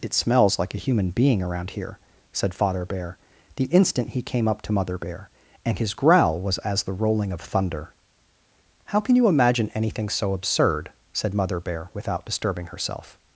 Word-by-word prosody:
"It -, -, -3 dB
smells 120 Hz, -5 st, +4 dB
like 90 Hz, +2 st, -3 dB
a 105 Hz, -, -6 dB
human 110 Hz, -9 st, 0 dB
being 120 Hz, -1 st, +3 dB
around 90 Hz, 0 st, -5 dB
here," -, -, -8 dB, 0.3 s
said 95 Hz, -2 st, -1 dB
Father 95 Hz, -3 st, 0 dB
Bear 90 Hz, -2 st, -7 dB, 0.4 s
the 130 Hz, -, +1 dB
instant 145 Hz, -6 st, +3 dB
he 125 Hz, -, -2 dB
came 115 Hz, -2 st, -1 dB
up 110 Hz, -1 st, -1 dB
to -, -, -6 dB
Mother 95 Hz, -3 st, -1 dB
Bear, -, -, -10 dB, 0.3 s
and 115 Hz, -, -1 dB
his 110 Hz, -4 st, -1 dB
growl 140 Hz, -, +5 dB
was 95 Hz, -1 st, 0 dB
as 100 Hz, -1 st, -1 dB
the 95 Hz, -, -5 dB
rolling 110 Hz, 0 st, 0 dB
of 90 Hz, -, -6 dB
thunder. 85 Hz, -5 st, -3 dB, 0.9 s
"How 210 Hz, -, +1 dB
can 250 Hz, +4 st, +3 dB
you 250 Hz, -2 st, +6 dB
imagine 120 Hz, -, +4 dB
anything 110 Hz, -1 st, -2 dB
so 100 Hz, -1 st, 0 dB
absurd?" 90 Hz, -1 st, +1 dB, 0.2 s
said 105 Hz, -2 st, -2 dB
Mother 95 Hz, -3 st, -1 dB
Bear 85 Hz, 0 st, -7 dB
without -, -, -5 dB
disturbing 90 Hz, -, -3 dB
herself. -, -, -6 dB
100 Hz, 185 wpm, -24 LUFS, 90-120 Hz, 0.9 s, you